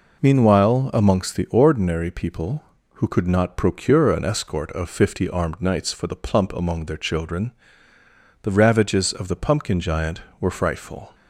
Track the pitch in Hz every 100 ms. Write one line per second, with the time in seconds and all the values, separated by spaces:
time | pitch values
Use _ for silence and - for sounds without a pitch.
0 | _ _ 139 135 110 101 101 127 131 120
1 | 101 95 - - 90 110 151 135 90 82
2 | 87 - 85 - 82 151 _ _ _ -
3 | - - 90 90 90 - 95 - - 147
4 | 135 80 78 107 - 76 76 - 85 -
5 | 98 - 92 90 82 80 90 87 - -
6 | - - - 113 95 - 87 82 78 78
7 | - 80 82 85 117 _ _ _ _ _
8 | _ _ _ _ 107 98 110 110 104 98
9 | 92 - 92 90 - 147 - 90 85 80
10 | 80 87 - _ 95 - 87 67 - -
11 | - _